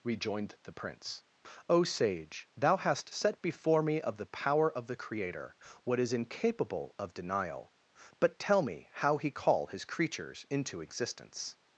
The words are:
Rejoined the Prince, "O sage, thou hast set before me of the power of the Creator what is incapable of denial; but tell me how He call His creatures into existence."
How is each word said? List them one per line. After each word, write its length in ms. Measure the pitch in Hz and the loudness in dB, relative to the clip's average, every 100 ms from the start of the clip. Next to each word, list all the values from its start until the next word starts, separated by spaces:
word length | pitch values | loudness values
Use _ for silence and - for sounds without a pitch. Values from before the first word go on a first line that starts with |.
Rejoined 540 | 117 110 110 104 104 - | -2 -2 -2 -2 -4 -8
the 100 | - | -16
Prince, 500 | - 92 65 - - _ _ - - - | -8 -8 -8 -12 -12 _ _ -20 -18 4
"O 140 | 175 | 4
sage, 680 | 175 - 113 87 78 - - - | 4 2 2 2 -8 -14 -16 2
thou 180 | 143 | 4
hast 380 | 190 175 147 - | 4 2 -2 -4
set 280 | - 208 - | 0 0 0
before 420 | 175 - 160 160 | -6 -2 4 4
me 180 | 156 156 | 4 0
of 160 | - 107 | -2 -6
the 100 | 104 | -10
power 440 | - 143 151 156 | -2 2 4 4
of 160 | 127 117 | 0 -8
the 80 | |
Creator 640 | 120 - 110 90 78 67 _ - - | -8 -6 -4 -4 -6 -12 _ -20 -10
what 160 | - 123 | 0 2
is 140 | 123 | 2
incapable 840 | 120 117 - 226 226 135 90 69 - | 0 -2 0 0 0 -2 -2 -6 -8
of 120 | 98 | -8
denial; 600 | - 87 98 90 67 - _ _ _ - _ | -8 -2 0 0 -6 -12 _ _ _ -20 _
but 180 | 175 - | 2 2
tell 240 | - 202 | 2 4
me 260 | 127 76 - | 4 -4 -12
how 240 | - 143 151 | 0 2 2
He 120 | 151 | -2
call 340 | - - 101 76 | 0 2 2 0
His 160 | 98 | -8
creatures 640 | - - 160 - 73 65 - | -8 -2 -2 -2 -10 -12 -4
into 320 | 143 139 87 | -2 -2 -6
existence." 760 | 98 - 120 - 53 - - - _ | -8 -4 -6 -6 -14 -12 -12 -14 _